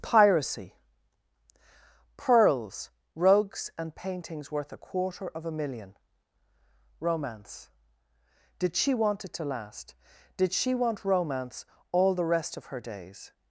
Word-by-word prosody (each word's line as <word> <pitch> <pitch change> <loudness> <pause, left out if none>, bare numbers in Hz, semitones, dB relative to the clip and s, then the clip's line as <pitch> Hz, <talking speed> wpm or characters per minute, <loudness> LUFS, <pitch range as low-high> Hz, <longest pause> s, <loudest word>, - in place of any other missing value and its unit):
Piracy! 205 - +5 1.4
Pearls! 145 - +4 0.2
Rugs 195 +3 +4
and 165 -1 -6
paintings 170 -6 -7
worth 145 -1 -4
a - - -11
quarter 185 +1 -4
of 160 +1 -10
a 165 - -3
million! 130 -11 -6 1.0
Romance! 145 -11 -4 0.9
Did 180 -2 -1
she 265 +9 +3
want 210 -3 0
it 190 - -12
to 160 - -5
last? 120 -7 -7 0.4
Did 185 -1 +2
she 255 +7 +2
want 235 -5 -1
romance 150 -10 -1 0.3
all 185 +1 +4
the 175 -1 0
rest 165 -1 0
of - - -11
her 130 -3 -7
days? 100 -4 -12
170 Hz, 125 wpm, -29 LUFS, 140-190 Hz, 1.4 s, Piracy